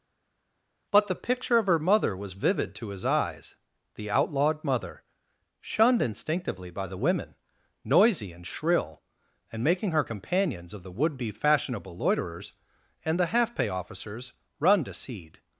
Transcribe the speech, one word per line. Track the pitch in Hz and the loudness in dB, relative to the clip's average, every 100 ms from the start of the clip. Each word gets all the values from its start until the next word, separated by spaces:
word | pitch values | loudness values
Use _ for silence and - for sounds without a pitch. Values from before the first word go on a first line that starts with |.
| _ _ _ _ _ _ _ _ _ | _ _ _ _ _ _ _ _ _
But | 202 202 | 4 4
the | |
picture | 180 - 247 - 233 | -4 -2 -2 2 2
of | 190 | 4
her | 165 | 2
mother | 160 208 139 95 | 4 4 4 -2
was | 101 | -6
vivid | 92 139 190 98 - | 0 0 0 -2 -4
to | 107 | -6
his | 98 | -4
eyes, | 117 151 90 76 - - _ _ _ | 0 0 0 -6 -14 -18 _ _ _
the | - 104 | -8 0
outlawed | 110 170 143 147 151 | 0 2 2 0 0
mother, | 147 127 90 78 _ _ _ _ _ _ | 0 0 -2 -10 _ _ _ _ _ _
shunned | - - 233 240 | -8 2 4 4
instinctively | 127 107 - 175 170 92 90 | 0 -2 -2 -2 -2 -6 -6
by | 92 95 | -4 -4
the | 92 | 0
women, | 139 180 78 - _ _ _ _ | 2 0 -2 -14 _ _ _ _
noisy | - 151 226 185 95 | 2 6 6 2 -6
and | 85 85 | -10 -10
shrill, | - 160 170 80 78 _ _ _ _ _ | -4 0 0 0 -12 _ _ _ _ _
and | 110 | 0
making | 131 180 202 | 0 2 2
her | 156 | 0
companions | - 104 - 180 190 90 87 | 0 -6 -2 0 0 -2 -8
of | 101 | -10
the | 90 | -8
would | 92 160 131 | 0 0 0
be | 113 | -6
fashionable | - 147 151 - 110 92 87 | -2 2 2 0 -6 -6 -4
loiterers | 143 208 90 85 - _ _ _ _ _ | -2 0 -4 -6 -12 _ _ _ _ _
and | 156 175 | -4 0
the | 170 | 0
half | 226 233 | 0 -2
pay | - 117 | -2 -2
officers | 92 87 95 107 110 - _ _ _ | -2 -6 -10 -8 -8 -10 _ _ _
run | 156 202 | 4 4
to | 110 | 0
seed. | - - 107 80 - _ | -6 -8 -10 -12 -20 _